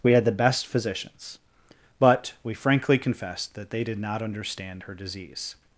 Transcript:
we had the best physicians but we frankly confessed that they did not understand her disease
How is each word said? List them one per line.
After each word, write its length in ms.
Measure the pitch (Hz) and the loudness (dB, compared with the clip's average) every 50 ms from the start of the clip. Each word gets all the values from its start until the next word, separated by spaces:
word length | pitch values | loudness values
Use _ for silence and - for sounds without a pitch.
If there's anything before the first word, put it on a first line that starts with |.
| - | 6
we 100 | 123 120 | 6 6
had 120 | 123 107 | 6 6
the 60 | 113 | 4
best 360 | 104 101 117 127 123 - - | 0 4 2 2 2 0 -6
physicians 680 | - - 120 101 107 92 - - - _ _ - - - _ _ _ _ _ _ _ _ _ _ _ _ _ | -4 -4 -4 -4 -4 -6 -6 -10 -14 _ _ -20 -20 -20 _ _ _ _ _ _ _ _ _ _ _ _ _
but 340 | 135 127 123 - - - - _ _ | 6 6 6 6 0 -10 -18 _ _
we 100 | 120 107 | -10 -10
frankly 440 | - - 139 139 135 - - 139 | -2 2 2 2 2 4 2 2
confessed 580 | 127 - 131 117 - 107 92 87 - - - _ | 2 2 -4 -4 -4 -8 -12 -10 -10 -12 -12 _
that 140 | 104 101 - | -16 -12 -8
they 140 | - 113 117 | -6 -4 -4
did 160 | 113 113 101 | -4 -6 -6
not 220 | 107 104 107 110 | -6 -6 -6 -6
understand 640 | 113 110 101 104 113 - - - 95 95 92 92 | -6 -8 -8 -8 -10 -10 -10 -10 -12 -12 -12 -14
her 140 | - - 98 | -16 -16 -16
disease 600 | 87 98 92 95 98 92 67 - - - - - _ _ _ _ | -14 -12 -12 -12 -12 -14 -14 -14 -14 -14 -14 -16 _ _ _ _